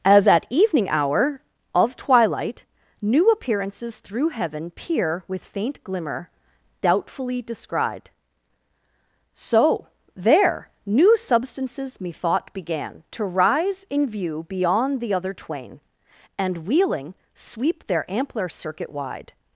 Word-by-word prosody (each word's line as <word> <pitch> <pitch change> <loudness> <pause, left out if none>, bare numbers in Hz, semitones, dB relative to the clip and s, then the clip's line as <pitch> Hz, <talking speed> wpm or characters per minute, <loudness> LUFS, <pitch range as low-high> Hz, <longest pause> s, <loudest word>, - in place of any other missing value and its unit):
As 200 +1 +8
at 165 - +6
evening 290 - +4
hour 155 - +1 0.3
Of 250 - +4
twilight, 245 -5 +3 0.4
new 275 - +5
appearances 225 - -1
through 250 +11 -2
heaven 170 - -5
Peer 175 - -2
with 185 -1 -6
faint 230 +8 -5
glimmer, 175 -3 -6 0.5
doubtfully 250 -2 0
descried; 230 0 -4 1.2
So, - - +2 0.3
there, 235 - +4 0.2
new 325 - +7
substances 260 - -1
methought, 170 -1 -2
began 170 -4 -6
To 215 - -3
rise 315 - +2
in 285 0 +2
view 170 -8 -5
beyond 210 +9 +1
the 225 -4 -2
other 190 +1 -2
twain, 145 -7 -10 0.5
And 185 -4 -3
wheeling, 230 - +1 0.2
sweep 310 +8 -3
their 170 -4 -1
ampler 215 -3 -3
circuit 155 -1 -7
wide. 140 -3 -8
210 Hz, 115 wpm, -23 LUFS, 175-265 Hz, 1.2 s, As